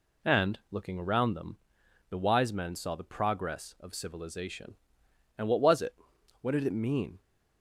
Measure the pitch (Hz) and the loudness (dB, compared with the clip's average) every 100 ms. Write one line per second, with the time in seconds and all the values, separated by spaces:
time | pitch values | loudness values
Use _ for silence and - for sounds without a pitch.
0 | _ _ - 127 95 110 _ 101 - 92 | _ _ 4 4 4 -2 _ -6 -4 -6
1 | 87 113 120 85 85 90 _ _ _ _ | 0 2 2 0 -8 -14 _ _ _ _
2 | _ 92 98 120 123 101 87 90 90 80 | _ 0 4 4 2 -2 -6 -6 -6 -6
3 | 80 - 107 101 87 73 - - 90 - | -8 -2 0 0 -4 -6 -12 -16 -14 -10
4 | 90 82 82 90 92 - - - _ _ | -10 -8 -8 -8 -8 -10 -14 -18 _ _
5 | _ _ _ - 107 101 143 165 - _ | _ _ _ -6 0 4 6 6 2 _
6 | _ _ _ _ 123 143 139 107 113 139 | _ _ _ _ -2 0 0 0 0 0
7 | 80 92 _ _ _ _ | -2 -8 _ _ _ _